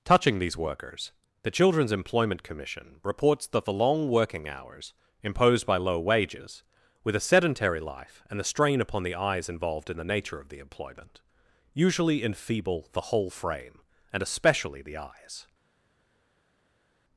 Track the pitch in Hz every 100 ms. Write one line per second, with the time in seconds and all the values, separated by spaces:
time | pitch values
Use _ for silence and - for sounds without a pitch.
0 | - 180 147 98 90 - 80 71 - -
1 | - _ _ _ 113 - 185 160 123 101
2 | 90 117 113 92 - 78 69 - 85 80
3 | 98 - 143 139 - 113 - 98 120 156
4 | 147 117 110 82 76 67 64 147 - _
5 | _ _ 104 98 123 120 - 92 92 85
6 | 87 113 92 - - - _ _ _ _
7 | 113 104 - 185 175 131 98 82 78 67
8 | - - _ 104 - - 147 139 104 104
9 | 90 87 98 92 82 85 85 78 - 85
10 | 82 104 - 76 69 71 69 - 69 -
11 | - - _ _ _ _ _ 139 180 175
12 | 165 147 110 101 - 113 95 85 - 104
13 | - 113 92 - 87 76 64 - _ _
14 | _ 98 95 - 160 143 80 69 73 76
15 | 71 - - - - _ _ _ _ _
16 | _ _ _ _ _ _ _ _ _ _
17 | _